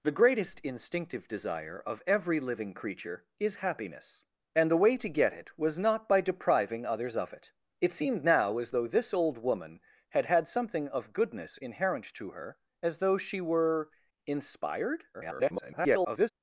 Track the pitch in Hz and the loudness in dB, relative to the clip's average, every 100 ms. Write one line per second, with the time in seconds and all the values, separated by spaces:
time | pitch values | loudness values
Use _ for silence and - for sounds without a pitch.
0 | 147 143 240 247 180 - 143 123 - 170 | -2 4 4 4 -2 -6 -8 -8 -6 -6
1 | 165 117 - 101 98 82 78 87 - 110 | -4 -8 -6 -6 -2 -4 -6 -10 -8 -6
2 | - 202 170 160 127 113 104 90 110 92 | 0 0 2 -2 0 -4 -6 -6 -8 -6
3 | 87 85 _ _ 208 202 190 156 98 - | -8 -10 _ _ -4 -2 -4 -4 -8 -10
4 | - - _ _ _ 160 160 165 208 254 | -14 -16 _ _ _ 2 4 6 6 4
5 | 202 151 113 85 - - 156 151 214 220 | -2 2 2 2 -16 -2 -2 2 0 0
6 | 220 196 185 180 - 135 101 113 117 113 | 4 4 4 -2 4 4 2 -4 -2 -2
7 | 120 113 90 - - _ _ _ 180 - | -2 -2 -4 -8 -20 _ _ _ 0 2
8 | 294 208 147 151 104 113 117 123 117 202 | 0 2 4 6 4 0 0 0 2 0
9 | 240 185 165 117 120 104 80 82 _ _ | 2 2 0 0 -2 -2 -4 -16 _ _
10 | _ 147 123 175 160 240 233 165 143 131 | _ -2 2 2 2 -4 -2 -4 -4 -4
11 | 110 135 214 156 - - 127 104 185 143 | -4 -2 -2 -2 -10 -10 -12 -4 -2 -2
12 | - - 98 76 80 - _ _ 170 156 | -8 -12 -10 -10 -12 -14 _ _ -4 0
13 | 190 190 - 196 170 165 165 160 151 _ | 2 2 0 -4 0 2 2 2 -4 _
14 | _ _ - 143 - - 76 85 196 320 | _ _ -6 -6 -6 -6 -4 -2 -4 -4
15 | _ - 165 - - 180 - - 165 190 | _ -12 -10 -2 -2 -2 -10 -4 2 2
16 | 175 113 226 _ | 2 0 -2 _